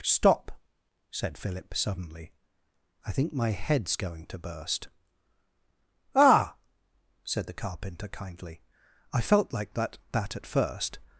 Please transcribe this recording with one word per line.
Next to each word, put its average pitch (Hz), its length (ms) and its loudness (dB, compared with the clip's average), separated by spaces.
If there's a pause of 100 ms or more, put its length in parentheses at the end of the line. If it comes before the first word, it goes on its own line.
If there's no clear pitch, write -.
'Stop,' - 560 4 (500)
said - 280 -4
Philip - 400 -6
suddenly. 82 560 -6 (760)
'I 104 60 -2
think 139 220 0
my 117 180 0
head's 110 440 0
going 82 320 -8
to 92 120 -10
burst.' 80 500 -8 (1300)
'Ah!' 247 400 6 (720)
said - 220 -4
the 90 80 -10
carpenter 95 540 -6
kindly. 87 540 -10 (520)
'I 120 80 2
felt - 320 4
like 107 200 -4
that - 240 -4 (140)
that 107 240 0
at - 100 -8
first. - 540 -2 (200)